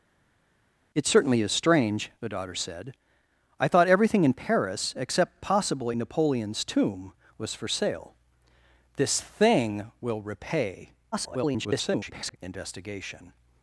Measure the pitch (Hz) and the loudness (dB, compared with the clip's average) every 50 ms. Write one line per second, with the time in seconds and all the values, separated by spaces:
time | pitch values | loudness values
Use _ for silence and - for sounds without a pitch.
0 | _ _ _ _ _ _ _ _ _ _ _ _ _ _ _ _ _ _ _ 156 | _ _ _ _ _ _ _ _ _ _ _ _ _ _ _ _ _ _ _ -2
1 | - - - 220 143 135 123 117 104 101 - - - 160 170 156 120 104 104 107 | 0 4 4 4 6 6 2 2 2 0 -2 0 4 4 4 4 4 2 0 -2
2 | - - _ _ - 107 104 92 95 92 87 - - - 85 85 101 131 - _ | -4 -8 _ _ -10 -8 -6 -6 -8 -8 -8 -10 -10 -10 -10 -12 -14 -14 -16 _
3 | _ _ _ _ _ _ _ _ _ _ _ _ 131 151 - 175 170 175 185 190 | _ _ _ _ _ _ _ _ _ _ _ _ 0 4 6 6 8 8 6 6
4 | 226 214 - 208 165 135 123 - - - 226 202 117 95 95 - - - - - | 6 4 6 6 6 6 4 2 0 0 0 0 0 -2 -4 -6 -6 -8 -6 -8
5 | 127 - - - 175 - _ _ - - 190 208 190 - 160 135 120 120 117 117 | -8 -2 2 0 0 0 _ _ -2 0 0 2 2 0 -4 -2 -2 -2 -2 -2
6 | 117 - - 170 156 151 135 120 107 101 107 - - - - 277 269 135 98 92 | -4 -2 0 0 2 2 2 0 -2 -4 -6 -8 -8 -2 0 0 0 0 -2 -6
7 | 95 98 - _ _ _ _ - 110 104 - - 117 107 - - 208 185 107 82 | -12 -16 -18 _ _ _ _ -10 -10 -10 -8 -10 -6 -6 -4 -2 -2 -2 -2 -4
8 | - - _ _ _ _ _ _ _ _ _ _ _ _ _ _ _ _ _ - | -10 -16 _ _ _ _ _ _ _ _ _ _ _ _ _ _ _ _ _ -2
9 | 135 - - - - - - - 208 226 233 151 117 107 104 104 101 113 _ _ | -2 0 0 -4 -6 -8 0 4 4 6 6 4 2 0 -4 -6 -8 -10 _ _
10 | - 120 110 107 101 104 104 _ - - - 160 120 98 87 - - - _ _ | -6 -4 -4 -4 -6 -10 -12 _ -8 -4 -2 -2 -2 -4 -6 -12 -20 -20 _ _
11 | _ _ - 208 - - - - - 151 131 110 - 104 104 113 - - 196 120 | _ _ -8 -8 -8 -6 -6 -4 -2 -2 -2 -2 -2 -2 -2 -2 -2 -2 -4 -4
12 | 101 - - - - - - _ - 90 92 95 87 - - 98 90 104 104 98 | -4 -8 -12 -12 -12 -12 -12 _ -14 -12 -10 -10 -10 -10 -12 -12 -12 -12 -12 -10
13 | - - - 82 85 87 _ _ _ _ _ _ | -12 -14 -16 -16 -20 -20 _ _ _ _ _ _